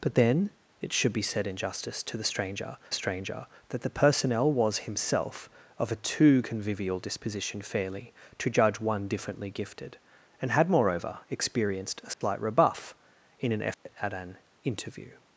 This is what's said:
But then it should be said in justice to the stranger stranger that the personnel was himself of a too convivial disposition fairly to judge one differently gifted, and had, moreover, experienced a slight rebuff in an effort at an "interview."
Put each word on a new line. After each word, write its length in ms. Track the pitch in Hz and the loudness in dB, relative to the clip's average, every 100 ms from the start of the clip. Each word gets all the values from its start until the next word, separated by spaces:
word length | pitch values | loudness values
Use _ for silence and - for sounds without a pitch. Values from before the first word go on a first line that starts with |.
But 140 | 135 | 2
then 340 | 131 117 147 202 _ _ _ | 6 6 4 0 _ _ _
it 100 | - | -4
should 220 | - 123 | 0 0
be 80 | 110 | 0
said 240 | - 107 | -2 -2
in 100 | 98 | -4
justice 460 | 95 101 - - - | -4 -6 -6 -8 -8
to 140 | - 113 | -8 -4
the 60 | |
stranger 540 | 110 - 95 98 113 - - | -2 -2 -4 -6 -8 -10 -10
stranger 560 | - - 92 95 110 - - _ | -4 -4 -4 -6 -8 -12 -20 _
that 140 | - | -6
the 80 | 131 | -6
personnel 600 | - 147 - 131 113 143 | 4 4 6 2 2 2
was 280 | 135 107 104 | 4 2 0
himself 720 | - 101 - 110 - - - - - - | -6 -6 0 0 0 -8 -18 -20 -20 -4
of 120 | 117 | -2
a 60 | 110 | -2
too 460 | - - 156 131 | -4 6 8 8
convivial 580 | 117 113 104 98 92 92 | 4 -4 -4 -2 -2 -4
disposition 640 | 95 - 113 104 - 107 | -6 -6 -6 -6 -6 -8
fairly 500 | - 107 95 95 123 - - - | -4 -4 -4 -6 -14 -20 -20 -4
to 120 | 127 | 0
judge 300 | 120 110 104 | 4 4 4
one 280 | 110 107 101 | -2 -2 -2
differently 420 | 104 - 98 101 | -4 -4 -8 -8
gifted, 480 | 101 101 - 139 - _ - _ _ | -6 -8 -8 -14 -16 _ -20 _ _
and 100 | 127 | 0
had, 180 | 123 165 | 2 4
moreover, 500 | 170 101 87 82 - - | 4 4 2 -4 -10 -10
experienced 720 | 135 - 120 104 95 95 - | -6 -2 0 0 -2 -6 -10
a 60 | - | -10
slight 300 | - 107 101 | -4 -2 0
rebuff 540 | 110 117 156 - - - _ _ _ _ | 2 4 4 2 -14 -20 _ _ _ _
in 120 | 127 | -2
an 100 | 107 | -2
effort 300 | 104 - - - | -4 -6 -16 -8
at 100 | 101 | -6
an 260 | 92 90 92 _ _ | -6 -10 -16 _ _
"interview." 540 | 139 101 - - - - _ | -6 -6 -8 -12 -18 -20 _